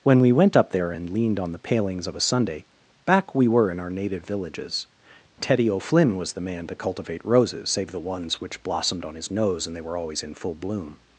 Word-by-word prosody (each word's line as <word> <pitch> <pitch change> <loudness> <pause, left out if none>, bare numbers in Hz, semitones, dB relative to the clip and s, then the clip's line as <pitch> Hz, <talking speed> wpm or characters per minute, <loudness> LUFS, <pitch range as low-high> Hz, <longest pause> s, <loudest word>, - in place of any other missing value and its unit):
When 135 -2 +8
we 125 -1 +8
went 185 +10 +7
up - - +5
there 90 -2 0
and 85 +1 -8
leaned 110 0 0
on 90 -2 -4
the 85 - -9
palings 95 -5 -2
of - - -8
a - - -4
Sunday, 115 -12 +1 0.4
back 185 -5 +3
we 125 -3 +5
were 115 -3 +5
in 90 0 -6
our 90 0 -7
native 95 -1 -5
villages. 100 -2 -5 0.5
Teddy 120 -4 +3
O'Flynn 120 - +3
was 85 -3 -4
the - - -10
man 90 -2 -7
to - - -9
cultivate 85 0 -6
roses, 120 -2 +3
save - - -1
the - - -6
ones 90 -3 -4
which - - -10
blossomed 90 -2 -1
on 80 +1 -10
his 80 +3 -8
nose 95 -5 0
and 85 - -9
they 85 - -9
were 80 +2 -6
always 80 -3 -4
in 75 - -11
full - - -7
bloom. 90 -2 -8
95 Hz, 230 wpm, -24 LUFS, 85-115 Hz, 0.5 s, When